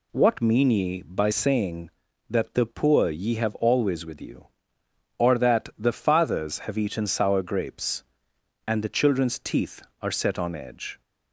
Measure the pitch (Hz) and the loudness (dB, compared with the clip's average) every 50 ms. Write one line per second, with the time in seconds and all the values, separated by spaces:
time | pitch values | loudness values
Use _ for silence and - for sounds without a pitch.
0 | _ _ - 123 143 220 - - 120 113 113 127 139 131 117 101 92 90 90 92 | _ _ 0 4 4 4 4 2 2 2 4 4 4 4 4 2 2 -2 -4 -6
1 | - - 92 101 104 107 104 - - 143 135 123 104 90 82 85 85 85 _ _ | -10 -6 -2 0 0 2 0 0 0 0 2 2 0 -2 -4 -8 -10 -12 _ _
2 | _ _ _ _ _ _ 113 117 110 - _ 127 120 - _ - - 151 151 127 | _ _ _ _ _ _ -2 -2 -2 0 _ 0 0 0 _ -2 2 4 4 4
3 | 101 85 78 82 95 113 117 110 117 110 104 - 117 117 123 131 113 98 87 80 | 4 2 -2 -2 -2 -4 -2 -2 -2 -4 -2 0 0 2 2 2 0 -2 -2 -4
4 | 82 82 80 73 71 58 58 64 - _ _ _ _ _ _ _ _ _ _ _ | -6 -10 -10 -12 -12 -14 -14 -18 -20 _ _ _ _ _ _ _ _ _ _ _
5 | _ _ _ - 120 123 127 120 120 123 117 110 - - _ - 107 120 117 - | _ _ _ 2 2 4 4 4 4 4 2 2 0 -6 _ -2 -2 -2 -2 0
6 | - - 151 165 165 120 101 82 78 78 - - - - 95 110 107 101 - 113 | 0 2 4 4 2 2 0 -4 -2 -4 -6 -6 -8 -6 -4 -2 -4 -2 -2 -4
7 | 107 98 - - 104 98 98 98 92 90 98 95 82 67 _ - - - - - | -4 -4 0 0 2 2 2 0 0 -2 -2 -2 -2 -4 _ -8 -6 -6 -6 -8
8 | _ _ _ _ _ _ _ _ _ _ _ _ _ - 113 110 104 107 - - | _ _ _ _ _ _ _ _ _ _ _ _ _ -2 -2 -2 -2 -4 -2 2
9 | - 147 139 131 135 123 - - _ - - 135 92 - - - - _ _ _ | 2 2 2 2 0 -2 -2 -4 _ -2 0 0 -2 -2 -6 -18 -20 _ _ _
10 | - 101 - - - 107 92 - 90 87 85 76 67 64 - - - - - _ | -6 -4 -4 0 -2 -2 -2 -2 -4 -4 -6 -8 -10 -12 -14 -12 -14 -14 -14 _
11 | _ _ _ _ _ _ | _ _ _ _ _ _